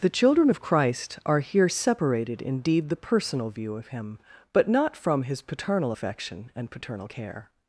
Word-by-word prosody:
The 185 - +4
children 275 - +5
of 235 - +2
Christ 135 -7 0
are 150 -1 +3
here 185 +6 +3
separated 130 - 0
indeed 150 +5 0
the 170 - -2
personal 145 - -1
view 110 0 -8
of 110 0 -12
him; 110 -4 -10 0.4
but - - +6
not 270 +8 +2
from 150 -6 0
his 135 0 -6
paternal 185 - -2
affection 110 +1 -8
and 120 -1 -8
paternal 105 -6 -11
care. 105 -1 -12
135 Hz, 170 wpm, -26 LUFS, 115-185 Hz, 0.4 s, but